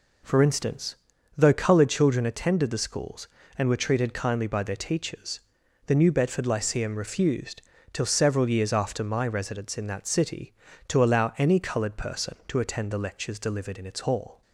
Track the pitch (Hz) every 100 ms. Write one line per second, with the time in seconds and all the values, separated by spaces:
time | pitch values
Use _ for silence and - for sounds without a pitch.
0 | _ _ - 135 143 - 120 - - -
1 | _ _ _ - 151 - - 175 143 -
2 | 147 123 117 - 170 185 131 110 - -
3 | 69 - - _ - - 131 120 - 131
4 | 123 - 123 117 110 107 101 98 - 160
5 | - - - - _ _ _ _ - 143
6 | 175 143 127 - 123 110 - 123 110 107
7 | 101 - 180 117 - - _ _ - -
8 | 123 - 147 135 123 113 107 110 98 -
9 | 107 110 127 104 95 101 104 - 104 98
10 | - - 151 - - _ - - - 139
11 | 120 117 113 - 143 185 - 120 107 -
12 | 95 - - - - 131 113 - 104 104
13 | 98 - - 104 110 104 98 95 95 -
14 | - 123 - - _